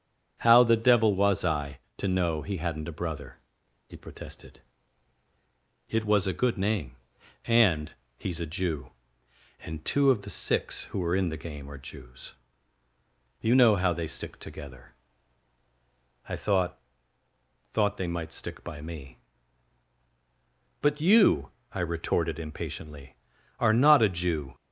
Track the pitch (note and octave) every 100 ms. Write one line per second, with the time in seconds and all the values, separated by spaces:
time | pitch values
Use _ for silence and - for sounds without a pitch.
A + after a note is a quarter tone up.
0 | _ _ _ _ A#2 A#2+ A#2 A2+ B2 A#2+
1 | A2 F#2+ G2+ F#2+ F2 D2+ C#2+ C#2+ _ -
2 | G2 F#2 F2 D#2 D2 F#2 E2+ D#2 D#2 D2+
3 | E2+ D2 C2 - _ _ _ _ _ D#2+
4 | D#2 - D2+ - C#2+ - _ _ _ _
5 | _ _ _ _ _ _ _ _ _ A2
6 | G#2 G#2 F#2 E2+ B2 F#2+ G2 G#2+ C2 -
7 | _ _ - _ - A#2 G#2 D#2 D2+ -
8 | _ _ G2 F2 D#2+ E2+ F2+ D2+ C2 _
9 | _ _ _ _ _ _ - D#2+ - C#3+
10 | C#3 A2+ G2 - - G#2 - - - G2+
11 | E2+ F#2+ F#2 D#2 E2 D2 C#2 C#2 - C#2+
12 | A#1+ - - - _ _ _ _ _ _
13 | _ _ _ _ A2+ B2+ A#2+ G2 F2+ E2
14 | E2 - D#2+ - F2+ D#2 D2 B1+ - _
15 | _ _ _ _ _ _ _ _ _ _
16 | _ _ - F2+ - G2 F2+ _ _ _
17 | _ _ _ _ _ _ _ - G#2 -
18 | F2+ E2+ E2 - - D#2+ - D2 D#2 D#2+
19 | C2+ - _ _ _ _ _ _ _ _
20 | _ _ _ _ _ _ _ _ D3 -
21 | D#3+ A3+ D3 D2+ C2+ _ _ G2 E2+ E2
22 | - F2+ E2 D#2+ D#2 D2+ E2 - D#2 D2
23 | C2+ _ _ _ _ _ A#2 A2 C#3+ D3
24 | G#2+ F2 F2+ D#2+ C#2 - _